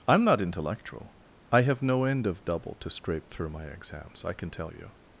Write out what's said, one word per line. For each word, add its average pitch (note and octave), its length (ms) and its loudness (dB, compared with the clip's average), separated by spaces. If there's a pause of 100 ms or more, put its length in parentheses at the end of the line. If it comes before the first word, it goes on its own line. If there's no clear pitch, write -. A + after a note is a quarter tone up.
I'm F3+ 160 8
not D#3+ 180 6
intellectual; F2 720 -4 (360)
I B2 100 8
have B2+ 200 2
no C3 240 2
end C3 220 0
of F2+ 180 -2
double E2+ 300 -2
to - 140 -10
scrape - 400 -4
through D#2+ 200 -6
my D#2 160 -10
exams., D2 600 -12
I F2 80 -4
can F2 160 -6
tell D#2+ 240 -8
you! E2 180 -16 (300)